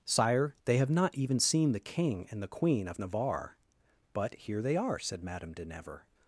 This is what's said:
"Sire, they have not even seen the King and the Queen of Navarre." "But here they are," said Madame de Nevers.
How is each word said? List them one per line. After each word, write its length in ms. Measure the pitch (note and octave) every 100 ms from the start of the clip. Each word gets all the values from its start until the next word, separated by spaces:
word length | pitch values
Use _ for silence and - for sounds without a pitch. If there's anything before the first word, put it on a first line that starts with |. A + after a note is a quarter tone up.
"Sire, 500 | - - A2+ B2 D3 -
they 120 | - B2
have 120 | C#3
not 260 | D#3+ F#3
even 240 | - C3 B2+
seen 320 | - D#3+ D#3
the 80 | G#2
King 480 | - - E3+ F#2+ F2+
and 100 | G#2+
the 60 | G2
Queen 400 | - E3+ B2 F2+
of 140 | F2
Navarre." 580 | F#2+ G#2 C3 F2 - - _ _ _ _ _
"But 220 | G#2 G2+
here 260 | - - G#2
they 160 | A#2+ E3
are," 220 | B3 -
said 240 | - F2+
Madame 300 | F2 G#2 E2
de 120 | E2
Nevers. 360 | E2 D#2+ D2+ D2 _ _